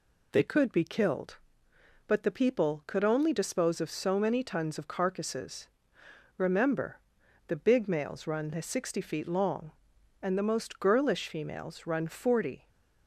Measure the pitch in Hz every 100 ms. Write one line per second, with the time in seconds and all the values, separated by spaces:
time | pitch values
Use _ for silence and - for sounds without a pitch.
0 | _ _ _ - 214 311 254 175 165 -
1 | 196 131 - - _ _ _ _ - -
2 | - 208 214 - 254 254 156 151 - 196
3 | 208 247 320 254 190 - 170 170 160 -
4 | 196 196 214 247 254 175 160 156 143 -
5 | 185 185 160 131 - - - _ _ _
6 | - - _ - 185 185 269 190 - -
7 | _ _ _ _ - 156 - 247 202 165
8 | 139 - - 156 151 160 - 262 - 202
9 | - 156 160 175 196 147 156 _ _ _
10 | _ _ 196 190 208 226 - - 190 233
11 | 285 180 - 160 151 - 156 - - 160
12 | 160 - 247 240 156 - _ _ _ _